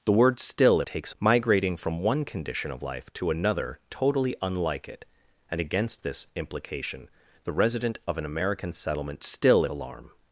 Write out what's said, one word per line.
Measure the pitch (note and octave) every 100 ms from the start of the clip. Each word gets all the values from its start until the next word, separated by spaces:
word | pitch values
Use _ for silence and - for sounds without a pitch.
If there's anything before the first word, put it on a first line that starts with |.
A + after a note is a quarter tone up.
The | -
word | G#2 B2+ B2
still | - - B2+ F2
takes | C#2+ E2 - -
migrating | G#2 A#2+ A#2 G2+ F#2+ F2
from | - E2
one | G2 C#3+ D3
condition | F#2+ C#2+ - D2
of | C2
life | C#2 C2+ -
to | - E2+
another | D#2+ G2 F2 B1+ - _
totally | - C3+ C#3 C3 A#2+
unlike | F#2 F#2 D#2+ D2 -
it, | - - _ _ _ _
and | E2
against | D2+ F#2+ A2+ -
this | - - - F2
implication | D#2+ D2+ - C#2+ - C2+ C#2+ _ _ _
the | -
resident | D#2 A2+ A#2 A#2 A2 -
of | D#2+
an | D2+
American | D2+ F#2+ G2+ F2
settlement | - - D2+ C#2+ D2
still | - - - G#2 D2
alarm. | D2 C2+ A#2 A#2 _ _